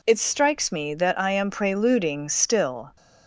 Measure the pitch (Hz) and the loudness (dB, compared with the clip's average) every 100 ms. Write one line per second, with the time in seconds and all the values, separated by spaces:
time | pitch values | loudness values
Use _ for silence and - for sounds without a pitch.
0 | - 226 - - 285 302 - 165 147 151 | 4 2 2 2 2 2 -4 -4 -4 0
1 | 180 - 190 196 202 - 202 196 233 247 | 0 0 -2 0 -2 -2 -2 2 2 2
2 | 170 143 147 - - 220 147 120 127 _ | 0 -4 -4 -2 0 2 0 -4 -14 _
3 | _ _ | _ _